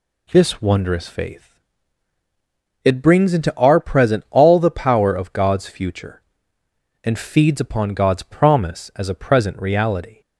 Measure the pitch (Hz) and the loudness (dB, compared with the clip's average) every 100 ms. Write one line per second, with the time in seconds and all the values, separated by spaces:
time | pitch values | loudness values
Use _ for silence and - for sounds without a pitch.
0 | _ _ _ 175 175 - 104 101 92 87 | _ _ _ 2 2 -2 0 0 0 -6
1 | - - 87 - _ _ _ _ _ _ | -6 -10 -10 -12 _ _ _ _ _ _
2 | _ _ _ _ _ _ _ _ 131 131 | _ _ _ _ _ _ _ _ -2 2
3 | 151 180 190 175 151 - 127 165 - 139 | 2 4 2 0 -4 0 2 2 0 0
4 | 120 107 _ - 156 175 165 - 135 117 | 0 -2 _ 4 4 4 2 -2 -2 0
5 | 101 90 95 - 98 98 - - 92 - | 0 -2 -6 -2 -2 -2 -6 -8 -8 -8
6 | - - _ _ _ _ _ _ _ _ | -20 -20 _ _ _ _ _ _ _ _
7 | 117 110 - 156 151 147 120 113 104 101 | -6 -6 -2 2 2 0 -6 -4 -4 -2
8 | 95 95 - - 147 143 82 - - - | -2 -2 -8 0 2 2 -2 -10 -18 -10
9 | 95 92 - 135 101 - 95 101 110 92 | -8 -8 0 0 0 -6 -4 -2 -2 -4
10 | - _ _ | -8 _ _